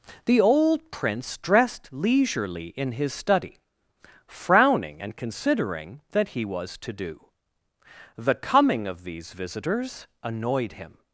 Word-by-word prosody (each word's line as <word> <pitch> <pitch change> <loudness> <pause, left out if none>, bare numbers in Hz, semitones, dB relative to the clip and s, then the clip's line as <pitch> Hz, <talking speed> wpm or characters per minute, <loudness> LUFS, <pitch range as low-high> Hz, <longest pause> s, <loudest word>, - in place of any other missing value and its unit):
The 240 -2 +6
old 315 +7 +4
prince 115 +4 -4
dressed 220 +7 +3
leisurely 130 - 0
in 135 -2 -3
his 140 +2 -3
study, 195 +4 0 0.7
frowning 75 +2 +4
and 100 +2 -9
considering 115 - -3
that 210 0 +1
he 120 -4 -4
was 90 -2 -7
to 120 - -10
do. 90 -6 -10 0.9
The 125 +4 +1
coming 265 - +3
of 90 -1 -8
these 85 -1 -11
visitors 155 - -5
annoyed 115 +1 -3
him. - - -16
125 Hz, 125 wpm, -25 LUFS, -, 0.9 s, The